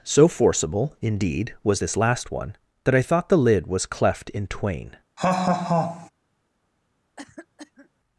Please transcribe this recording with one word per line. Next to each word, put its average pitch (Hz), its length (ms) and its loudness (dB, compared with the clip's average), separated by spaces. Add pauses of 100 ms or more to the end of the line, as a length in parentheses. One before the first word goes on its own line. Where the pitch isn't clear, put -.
So 147 240 6
forcible, 101 720 0
indeed, 104 520 -2 (100)
was 101 180 0
this 92 180 -4
last 113 340 0
one - 240 -8 (300)
that 127 100 2
I 131 80 4
thought 170 260 0
the 196 80 6
lid 113 300 4
was 92 180 -2
cleft - 460 -2
in 101 160 -6
twain. 67 500 -8 (3250)